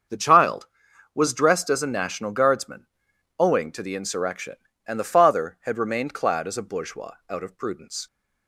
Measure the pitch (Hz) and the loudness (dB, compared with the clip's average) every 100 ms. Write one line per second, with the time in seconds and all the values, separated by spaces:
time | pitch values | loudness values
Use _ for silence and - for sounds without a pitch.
0 | _ 107 143 165 113 50 - _ _ _ | _ -6 6 6 6 -2 -14 _ _ _
1 | _ - 147 127 156 180 - 135 143 110 | _ -2 0 4 4 4 0 -2 -2 -4
2 | 92 - 107 104 135 131 - - _ _ | -4 -6 -6 2 2 2 -4 -16 _ _
3 | _ _ _ - 180 123 80 - 95 95 | _ _ _ 0 2 2 -2 -10 -8 -8
4 | 98 92 90 92 - - _ _ - 110 | -6 -4 -4 -6 -14 -16 _ _ -10 -8
5 | 104 175 170 101 80 _ - 113 110 113 | 2 6 6 4 -6 _ -8 -4 -2 -2
6 | 139 - 120 82 82 120 101 92 78 - | -6 -2 -2 -2 -4 -8 -8 -8 -8 -12
7 | - - _ 90 92 _ 120 87 80 - | -14 -18 _ -10 -10 _ -8 -8 -12 -14
8 | - _ _ _ | -14 _ _ _